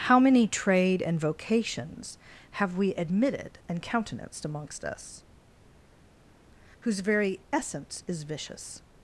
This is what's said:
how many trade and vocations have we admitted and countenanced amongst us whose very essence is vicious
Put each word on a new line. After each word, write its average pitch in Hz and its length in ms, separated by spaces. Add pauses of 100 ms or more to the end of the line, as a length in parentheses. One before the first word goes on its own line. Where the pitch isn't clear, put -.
how 254 140
many 254 280
trade 185 560
and 165 160
vocations - 960 (360)
have 185 220
we 190 200
admitted 185 640 (100)
and 170 140
countenanced - 600
amongst 151 400
us - 380 (1600)
whose 208 180
very 208 400 (140)
essence - 520
is 160 180
vicious - 580 (220)